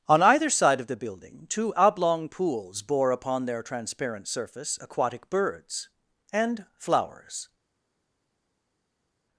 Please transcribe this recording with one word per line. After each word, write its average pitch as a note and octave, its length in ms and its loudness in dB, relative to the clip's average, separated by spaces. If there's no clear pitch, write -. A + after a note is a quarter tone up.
On D#3 140 6
either C#4 280 6
side C#3 320 4
of A#2 60 -10
the B2+ 100 -4
building G#2+ 500 -12
two A3 280 -2
oblong E3+ 520 4
pools G#2+ 540 -4
bore C3+ 300 2
upon C3 340 -2
their A#2 180 -4
transparent A#2 680 -8
surface B2 540 -8
aquatic B2 480 -4
birds F3 600 -4
and A3 340 -2
flowers. - 720 -2